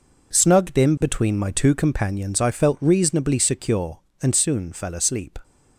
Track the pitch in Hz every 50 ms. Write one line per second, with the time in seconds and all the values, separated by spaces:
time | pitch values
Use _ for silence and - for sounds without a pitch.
0 | _ _ _ _ _ _ - - - 170 180 190 185 - - 135 131 143 156 147
1 | - 143 - - 113 107 104 101 101 98 95 - - 135 147 - - 151 135 -
2 | 110 95 98 101 98 98 98 - 120 120 - - 156 147 131 _ 139 151 180 196
3 | 185 156 - 160 135 147 143 120 - - 135 - - - 113 98 87 82 78 _
4 | _ _ _ _ - 131 - - - 170 147 107 90 85 82 - - 90 85 85
5 | - - 131 113 87 - _ - - _ _ _ _ _ _